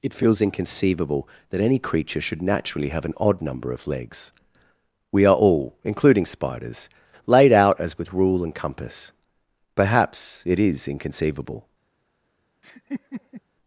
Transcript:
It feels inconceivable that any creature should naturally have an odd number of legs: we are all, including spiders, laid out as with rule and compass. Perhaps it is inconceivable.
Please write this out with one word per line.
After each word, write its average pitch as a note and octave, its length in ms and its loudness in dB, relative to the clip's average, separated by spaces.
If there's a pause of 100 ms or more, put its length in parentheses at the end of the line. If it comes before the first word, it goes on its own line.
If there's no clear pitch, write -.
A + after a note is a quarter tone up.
It C3 100 -6
feels A2+ 280 2
inconceivable F2 880 -2 (200)
that F#2 120 -4
any B2 160 2
creature - 440 -4
should D#2 200 -8
naturally E2+ 480 -4
have D2+ 160 -6
an D#2+ 120 -4
odd G#2 240 0
number B1+ 300 -6
of B1 160 -10
legs: B1+ 460 -8 (800)
we G2 160 6
are G2 80 8
all, D#2+ 480 2
including G#2+ 420 4
spiders, A#1+ 640 -8 (380)
laid B2+ 260 8
out G2+ 260 6
as E2 200 -6
with F2 140 -10
rule F#2 300 2
and D#2+ 120 -8
compass. - 560 -8 (640)
Perhaps - 720 0
it F2+ 120 0
is F2+ 280 0
inconceivable. C#2+ 840 -6 (2000)